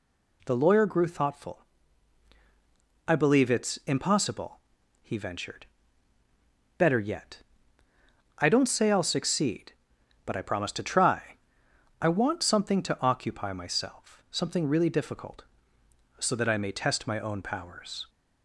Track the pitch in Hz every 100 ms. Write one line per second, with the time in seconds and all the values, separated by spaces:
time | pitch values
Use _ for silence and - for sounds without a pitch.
0 | _ _ _ _ - 123 156 208 208 170
1 | 170 - 143 - - - _ _ _ _
2 | _ _ _ _ _ _ _ _ _ _
3 | - 160 147 143 123 117 - - - 135
4 | 170 202 - - 87 - _ _ _ _
5 | _ 110 98 90 - - - _ _ _
6 | _ _ _ _ _ _ _ _ 170 123
7 | 104 92 - - _ _ _ _ _ _
8 | _ _ _ - 151 233 277 - 214 202
9 | 160 139 - - 143 92 - _ _ _
10 | _ _ - 101 - 104 101 - 107 185
11 | 175 98 - - _ _ _ _ _ _
12 | 165 175 262 349 - 214 196 196 165 -
13 | 127 123 117 - 101 95 87 - 98 -
14 | _ - _ - 170 185 151 156 170 151
15 | - - - - _ _ _ _ _ _
16 | _ _ - 117 117 107 101 - 143 -
17 | - 107 107 104 - 101 87 87 - -
18 | - _ _ _